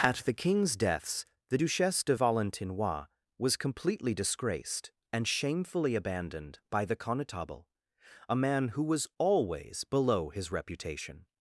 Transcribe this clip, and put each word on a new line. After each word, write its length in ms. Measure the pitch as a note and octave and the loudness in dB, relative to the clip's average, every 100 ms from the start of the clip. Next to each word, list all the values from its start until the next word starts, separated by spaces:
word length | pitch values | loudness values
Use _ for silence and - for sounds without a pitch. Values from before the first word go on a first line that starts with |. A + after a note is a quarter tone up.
At 140 | B2+ B2 | 4 2
the 80 | - | -2
king's 420 | A2+ E3+ G3+ G3+ | 0 2 4 2
deaths 500 | G2 G#2 D#2 - - - _ _ | 2 2 2 -2 -8 -8 _ _
the 80 | |
Duchesse 500 | C3 D#3+ - F#3 F3+ | 0 2 2 2 2
de 100 | - | 0
Valentinois 920 | B2 A#2+ A2+ G#2 - F#2+ F#2 G#2 D2+ C#2+ _ _ - | 4 4 4 0 -2 -6 -2 -2 -2 -8 _ _ -2
was 180 | B2 - | 0 0
completely 560 | C#3 - E3+ G#3+ B2 | -2 0 -2 0 -2
disgraced 800 | G2+ F#2+ - A#2+ D#2+ - - - _ _ | 0 -2 -2 -2 -4 -6 -10 -10 _ _
and 160 | A2+ A#2 | -2 0
shamefully 680 | - C#3+ E3 F3+ F3 D3 | 0 0 -2 -2 0 2
abandoned 640 | A2 F#2+ F#2 F2 D#2+ D2+ - _ | 0 0 -2 -4 -8 -10 -16 _
by 160 | G#2 | -2
the 100 | G#2 | 0
Connetable, 720 | A2+ - B2 D3 F2+ D#2+ C#2 - _ _ _ - - - | -2 -2 -2 -4 -6 -8 -10 -16 _ _ _ -20 -20 -2
a 60 | |
man 340 | B2 C3+ C#3 B2+ | 0 2 2 0
who 140 | A#2+ | 0
was 240 | D#3 D#3+ - _ | 2 0 0 _
always 680 | F3+ G3 G2+ D2+ C2+ - | 2 4 2 -2 -6 -12
below 440 | - C3+ B2+ G2+ D2+ | -2 2 4 2 0
his 220 | G2 F2 | -6 -4
reputation. 760 | F2 - E2 E2+ D2 - D2 - _ | -4 -4 -8 -6 -8 -10 -14 -20 _